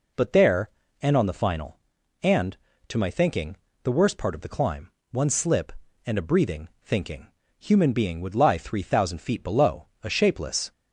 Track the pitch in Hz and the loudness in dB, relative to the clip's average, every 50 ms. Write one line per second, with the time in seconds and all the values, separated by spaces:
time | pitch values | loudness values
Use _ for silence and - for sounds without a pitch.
0 | _ _ _ - 123 - - 190 196 123 92 90 104 - _ _ _ _ _ _ | _ _ _ -2 -2 4 6 6 6 6 4 2 -2 -6 _ _ _ _ _ _
1 | - 143 143 131 107 95 85 - 117 98 85 78 76 - _ _ _ _ _ _ | 0 2 4 4 2 2 0 0 -2 0 0 -2 -6 -10 _ _ _ _ _ _
2 | _ _ _ _ - 185 196 139 92 95 - _ _ _ _ _ _ _ - 117 | _ _ _ _ 0 2 2 2 0 -4 -6 _ _ _ _ _ _ _ -2 -2
3 | 104 90 - - 175 165 - 95 78 78 98 _ _ _ _ _ _ 131 123 147 | -2 0 0 0 0 0 0 -4 -6 -6 -12 _ _ _ _ _ _ -2 2 2
4 | 196 202 - - - 98 78 82 - 87 - - 143 98 73 73 78 - _ _ | 2 2 0 -2 -6 -6 -6 -6 -10 -10 -4 -2 -2 -2 -2 -6 -12 -20 _ _
5 | _ _ - 123 143 147 - - - 170 156 92 82 - - - - _ _ _ | _ _ -4 -2 0 0 0 -2 0 0 0 0 -2 -6 -12 -16 -16 _ _ _
6 | _ - 110 101 82 80 165 196 156 95 80 76 80 - _ _ _ - 120 101 | _ -4 -4 -4 -2 0 2 2 2 0 -4 -10 -12 -16 _ _ _ -4 -4 -4
7 | 82 - 78 69 - _ _ _ _ _ _ _ - - 208 202 175 139 110 123 | -2 -6 -12 -14 -16 _ _ _ _ _ _ _ 0 2 4 4 4 4 2 0
8 | 110 90 82 82 90 95 92 113 143 143 95 82 - - - 101 92 - - 117 | -2 -2 -2 -6 -8 -6 0 2 2 2 2 0 -4 -6 -6 -6 -2 0 0 0
9 | 98 87 87 80 - - 120 - _ 90 98 123 147 104 67 - - _ _ _ | 0 0 -4 -8 -6 -6 -6 -4 _ -2 2 2 2 2 0 -6 -18 _ _ _
10 | - 107 - - 208 202 - - 80 65 - - - - _ _ _ _ | -10 -6 -2 2 2 0 0 -2 -8 -6 -6 -6 -6 -8 _ _ _ _